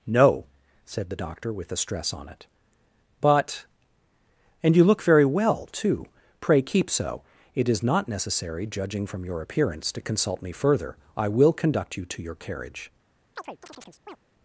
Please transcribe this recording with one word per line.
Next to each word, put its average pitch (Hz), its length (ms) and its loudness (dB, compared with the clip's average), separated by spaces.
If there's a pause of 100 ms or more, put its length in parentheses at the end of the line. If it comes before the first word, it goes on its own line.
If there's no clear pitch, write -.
"No," 117 400 6 (360)
said 95 280 -8
the 90 100 -6
doctor, 87 320 -8
with 92 180 -8
a 92 60 -6
stress - 340 -6
on 69 160 -12
it. - 200 -20 (720)
"But" 147 440 2 (960)
"And 165 120 6
you 175 80 8
look 202 200 4
very 151 220 8
well, 151 460 0
too. - 360 -2 (320)
Pray, 143 220 4
keep - 280 0
so. 60 320 -4 (320)
It 123 140 0
is 117 140 2
not 156 260 0
necessary, 95 580 -6
judging 101 400 -6
from 95 220 -8
your 87 160 -6
appearance, 82 520 -4
to - 100 -10
consult - 400 -4
me 92 100 -10
further. 101 460 0 (180)
I 104 140 -2
will 139 240 4
conduct 123 420 -4
you 95 100 -8
to - 160 -12
your 80 140 -10
carriage." - 560 -12 (1500)